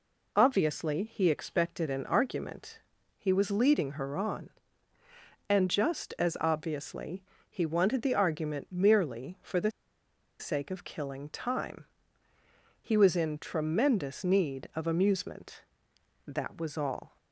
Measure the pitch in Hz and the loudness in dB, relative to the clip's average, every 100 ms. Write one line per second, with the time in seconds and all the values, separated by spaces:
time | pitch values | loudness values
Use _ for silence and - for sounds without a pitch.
0 | _ _ _ - 262 208 151 - 160 151 | _ _ _ 4 4 4 0 0 -2 -2
1 | 220 - 180 143 - - 170 - 156 135 | -4 2 2 2 -2 0 0 -2 -2 -2
2 | - 196 254 143 139 - - - _ _ | 2 2 2 -2 -6 -10 -14 -20 _ _
3 | _ _ 196 185 202 202 262 285 143 147 | _ _ 0 2 2 2 4 4 0 -4
4 | 139 147 208 156 156 _ _ _ _ _ | -4 -2 -2 -4 -8 _ _ _ _ _
5 | _ - - _ _ 202 185 - 254 339 | _ -20 -20 _ _ 2 4 2 0 0
6 | - - 175 - 160 156 160 147 - - | -8 -2 -2 0 0 0 -2 -6 -6 -8
7 | 123 180 _ _ _ - 160 165 190 247 | -8 -8 _ _ _ -4 -2 2 2 2
8 | 262 247 185 151 151 147 - 180 196 214 | 0 2 0 0 -4 -4 -6 2 6 6
9 | 156 120 139 185 - 180 208 - _ _ | 2 -4 -10 -14 -4 -2 -2 -6 _ _
10 | _ _ _ _ - 147 143 185 - - | _ _ _ _ -6 -4 -4 -8 -8 -8
11 | 139 135 147 - - 254 87 - 147 _ | -6 -6 -10 -8 -4 -4 -4 -10 -18 _
12 | _ _ _ _ _ _ _ _ - 214 | _ _ _ _ _ _ _ _ 0 6
13 | 196 170 160 151 - 160 156 165 285 214 | 6 6 -2 -4 -4 -2 0 2 2 2
14 | 139 - 180 196 156 135 - - 160 165 | -2 -4 2 2 2 -4 -6 -4 0 2
15 | 202 190 - - - - _ _ _ _ | 2 2 -4 -12 -16 -20 _ _ _ _
16 | _ _ - 139 131 170 160 156 143 117 | _ _ -6 -6 -6 -6 -6 -2 -4 -4
17 | - _ _ | -10 _ _